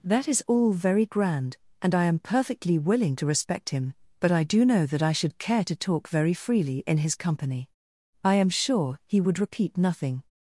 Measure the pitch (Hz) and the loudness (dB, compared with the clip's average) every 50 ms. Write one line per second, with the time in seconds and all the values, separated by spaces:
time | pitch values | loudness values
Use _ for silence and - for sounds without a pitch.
0 | - 180 208 254 277 311 269 - - - 240 240 233 220 196 175 175 185 190 208 | 0 0 0 0 0 0 -2 -2 0 0 2 2 4 2 2 2 0 2 2 2
1 | 220 208 - 208 202 185 156 139 131 127 - _ _ - - _ - 185 165 180 | 0 0 0 -2 0 0 0 -2 -4 -6 -8 _ _ -20 -12 _ 0 0 2 2
2 | 175 170 165 160 - - 196 262 254 - 349 _ - 175 175 160 147 170 214 254 | 2 2 0 0 -2 0 0 0 0 -2 -6 _ 0 0 0 0 2 0 0 2
3 | 226 151 135 - 156 143 151 - - - 175 - _ - - 135 131 131 - _ | 0 -2 -2 -2 -2 -2 -2 -2 -2 -4 -6 -6 _ -6 -4 -4 -4 -6 -8 _
4 | - - _ _ - 175 180 165 156 156 208 220 247 254 247 196 156 139 151 147 | -20 -20 _ _ 0 2 2 2 0 2 2 4 4 4 4 2 2 0 0 0
5 | 156 156 160 - - 156 - _ - - 233 226 180 - 170 - - 190 175 147 | 0 0 0 0 -2 -4 -4 _ -4 -2 0 0 0 -2 -4 -4 -2 -2 -2 -2
6 | - - 165 156 151 165 175 - - - 240 220 160 135 131 135 - - 160 151 | -2 -2 -2 0 2 0 0 -2 -2 -2 0 0 0 0 -4 -4 -2 0 0 0
7 | 151 160 - - - 175 156 - 143 135 127 123 131 _ _ _ _ _ _ _ | 0 -2 -4 -4 -2 -4 -4 -2 -4 -6 -6 -6 -8 _ _ _ _ _ _ _
8 | _ _ _ _ - 190 196 202 190 185 175 - - - 269 208 147 127 135 - | _ _ _ _ 0 2 4 4 2 2 0 -2 -2 0 0 0 0 -2 -4 -8
9 | _ _ - 202 180 190 175 175 208 - - - 208 - _ 175 180 185 170 - | _ _ 0 2 2 2 0 0 -4 -4 -2 -4 -4 -2 _ 0 0 0 0 -2
10 | 151 135 127 131 - _ _ _ _ | -4 -6 -6 -6 -10 _ _ _ _